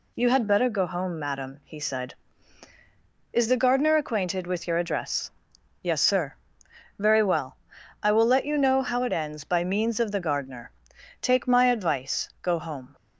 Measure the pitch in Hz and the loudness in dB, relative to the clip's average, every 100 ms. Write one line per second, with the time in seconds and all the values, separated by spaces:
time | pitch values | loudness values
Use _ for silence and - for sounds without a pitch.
0 | _ - 240 262 208 202 247 208 175 175 | _ 0 2 2 4 2 2 0 -2 -2
1 | 185 165 143 139 135 135 _ 151 - 131 | -4 -4 -4 -4 -6 -10 _ -10 -6 -6
2 | 127 - _ _ _ - - - _ _ | -6 -10 _ _ _ -20 -20 -20 _ _
3 | _ _ _ 240 220 247 254 262 302 311 | _ _ _ 0 2 2 4 4 2 2
4 | 294 220 180 190 175 180 - 170 170 139 | 0 -2 -2 -4 -2 -4 0 -2 0 -4
5 | 131 - - _ _ _ _ _ 175 151 | -4 -8 -8 _ _ _ _ _ -4 0
6 | - 196 143 - _ _ _ - - - | 0 0 -2 -10 _ _ _ -20 -20 -2
7 | 214 220 208 160 131 - _ - - - | 2 2 4 0 -2 -14 _ -20 -20 -2
8 | 214 214 233 254 285 294 269 262 254 240 | 2 4 4 2 2 2 2 2 0 -2
9 | 247 175 151 151 - 175 175 202 226 220 | 0 -2 -4 -8 -2 0 2 0 0 0
10 | 220 196 165 143 135 123 113 _ _ - | -2 -2 -2 -2 -4 -10 -12 _ _ -20
11 | - - - 254 247 247 247 233 180 139 | -20 -8 0 0 4 4 4 2 0 -2
12 | 135 - - _ 180 170 160 139 127 - | -4 -8 -8 _ -2 -2 -2 -8 -10 -20
13 | _ | _